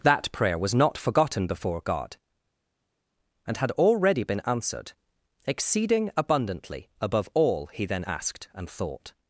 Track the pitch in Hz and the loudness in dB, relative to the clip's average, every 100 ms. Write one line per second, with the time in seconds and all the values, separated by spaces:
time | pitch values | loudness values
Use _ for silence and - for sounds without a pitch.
0 | 147 143 - - 104 85 98 120 147 - | 4 2 0 0 0 2 2 4 2 2
1 | - 131 156 - 90 87 95 85 - 80 | 2 2 2 0 -2 -2 -4 -4 -4 -4
2 | 58 - _ _ _ _ _ _ _ _ | -6 -14 _ _ _ _ _ _ _ _
3 | _ _ _ _ - 113 127 - 185 226 | _ _ _ _ -10 -4 -2 4 4 6
4 | 190 156 101 101 - 120 - - - _ | 4 2 0 -2 -2 -2 -4 -8 -12 _
5 | _ _ _ _ - 143 - 214 220 226 | _ _ _ _ -6 -4 -2 -2 2 0
6 | 214 - 156 147 107 85 - 71 - _ | 0 -4 0 0 0 -6 -10 -12 -12 _
7 | 104 107 98 156 151 85 71 - 95 95 | -2 -2 0 2 2 0 -6 -6 -4 -4
8 | 90 80 - - - 98 87 - 85 67 | -4 -6 -6 -10 -16 -12 -12 -6 -6 -8
9 | - _ | -18 _